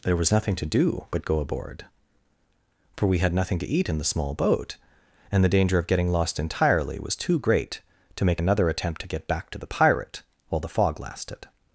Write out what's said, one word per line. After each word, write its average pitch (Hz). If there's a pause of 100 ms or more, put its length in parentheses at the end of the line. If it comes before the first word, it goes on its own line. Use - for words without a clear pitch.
There 90
was 82
nothing 107
to 82
do 123
but 87
go 78
aboard, - (1120)
for -
we 92
had 87
nothing 92
to 85
eat 180
in 80
the 76
small 73
boat, - (540)
and 95
the 92
danger 92
of 85
getting 87
lost 85
entirely 80
was -
too 175
great - (340)
to 101
make 87
another 92
attempt 82
to -
get -
back 80
to -
the 73
Pirate - (260)
while 80
the 82
fog 87
lasted. - (260)